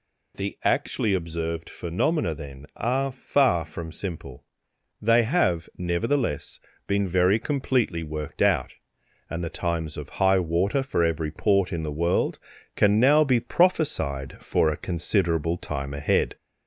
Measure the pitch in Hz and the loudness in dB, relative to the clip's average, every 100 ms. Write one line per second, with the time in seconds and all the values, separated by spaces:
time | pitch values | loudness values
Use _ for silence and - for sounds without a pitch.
0 | _ _ _ - 101 - 101 131 - - | _ _ _ -6 -6 -2 0 0 -2 -2
1 | 113 95 82 82 82 82 - - 87 87 | 0 0 0 -4 -2 -4 -8 -10 -6 0
2 | 139 170 95 76 71 67 71 - 117 131 | 0 0 -2 -4 -8 -10 -16 -6 -2 -2
3 | 135 - - 143 135 87 78 - 82 - | -4 -8 -2 2 4 2 -2 -6 -8 -4
4 | 95 80 71 65 _ _ _ _ _ _ | -6 -6 -10 -14 _ _ _ _ _ _
5 | 107 117 113 175 110 85 - - 87 87 | 2 2 2 0 0 -2 -8 -6 -2 0
6 | 117 143 101 73 - - _ _ - 101 | 0 0 0 -4 -8 -14 _ _ -4 -2
7 | 98 90 92 110 - 143 - 131 104 85 | 2 2 4 2 0 -4 0 0 0 -4
8 | 78 76 73 - 101 76 64 - _ _ | -4 -4 -6 0 2 2 -6 -18 _ _
9 | _ _ _ 85 85 - 87 82 80 78 | _ _ _ -6 -4 -4 -2 -2 -4 -6
10 | 71 - 95 98 82 85 98 139 127 87 | -10 0 2 2 2 0 2 -2 -2 0
11 | 82 80 78 - 107 98 92 85 78 73 | 0 0 -4 -2 2 2 2 -2 -4 -2
12 | 85 98 143 - - - _ - 101 104 | 0 2 0 -6 -20 -20 _ 0 2 4
13 | 127 151 147 123 - - 180 - - - | 4 4 4 0 0 4 4 4 -4 -2
14 | 73 69 69 - - 90 80 76 - 85 | -2 -4 -8 -12 -2 2 2 2 -4 -4
15 | - 107 85 82 80 87 - 69 69 71 | 2 2 2 0 0 -4 -4 -4 -4 -6
16 | 85 95 69 - _ _ | 0 2 0 -8 _ _